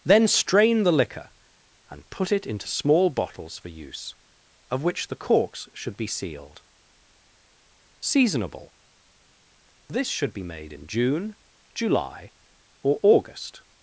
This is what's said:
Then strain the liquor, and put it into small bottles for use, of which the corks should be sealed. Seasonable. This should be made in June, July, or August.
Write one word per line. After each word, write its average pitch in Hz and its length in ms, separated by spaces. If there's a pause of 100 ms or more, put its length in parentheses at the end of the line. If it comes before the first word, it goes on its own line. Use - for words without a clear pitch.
Then 214 240
strain 220 560
the 180 100
liquor, 127 360 (600)
and 73 200
put - 220
it 101 160
into 104 200
small 170 420
bottles 92 500
for 90 100
use, 78 460 (560)
of 135 120
which 170 240
the - 80
corks - 580
should - 220
be 110 120
sealed. 71 560 (1400)
Seasonable. 165 760 (1120)
This 247 200
should - 260
be 98 100
made 80 300
in 71 160
June, 135 480 (400)
July, 92 560 (500)
or 143 220
August. - 600 (200)